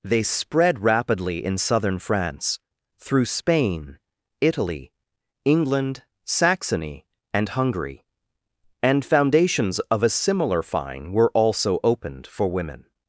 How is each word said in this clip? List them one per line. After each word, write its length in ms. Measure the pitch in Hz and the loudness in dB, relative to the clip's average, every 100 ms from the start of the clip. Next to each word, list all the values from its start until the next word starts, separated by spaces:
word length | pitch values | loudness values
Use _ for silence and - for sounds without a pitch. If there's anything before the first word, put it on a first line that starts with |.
They 200 | 98 117 | 0 0
spread 560 | 107 - - 156 180 127 | 0 -6 -2 2 2 4
rapidly 640 | 107 113 120 101 90 85 | 2 2 2 -2 0 -2
in 140 | 92 95 | -2 -2
Southern 420 | - 113 101 92 | 0 0 0 -2
France, 600 | - 104 87 71 - - _ _ _ _ | -2 -2 -2 -4 -8 -8 _ _ _ _
through 260 | - 135 | 0 0
Spain, 720 | 120 - - 165 113 82 71 67 _ _ _ _ | 0 -2 0 2 0 -2 -8 -18 _ _ _ _
Italy, 520 | 151 151 92 76 64 _ _ _ _ _ | 0 0 -4 -6 -12 _ _ _ _ _
England, 580 | 139 160 143 139 135 135 _ _ | 2 2 2 0 -2 -6 _ _
Saxony, 800 | - - 170 185 - 90 78 71 _ _ _ | -8 0 0 0 -2 -4 -4 -12 _ _ _
and 160 | 101 104 | -4 -2
Hungary, 540 | 131 131 95 69 65 _ _ _ _ _ _ _ _ | 0 -2 -2 -6 -10 _ _ _ _ _ _ _ _
and 220 | 127 139 | 2 2
foundations 760 | - 151 143 151 180 - 101 90 - | 2 2 4 4 2 0 -2 -2 -2
of 120 | 110 | 0
a 80 | 110 | 2
similar 520 | - - 190 143 87 | 0 -2 0 0 0
fine 500 | - 85 69 65 78 | 0 -4 -4 -10 -4
were 180 | 101 117 | 2 2
also 480 | 113 110 107 107 92 | 4 2 0 -2 2
opened 420 | 117 120 82 67 - | 0 0 -6 -12 -16
for 220 | - 98 | -4 -2
women. 380 | 90 80 64 _ _ | -2 -6 -10 _ _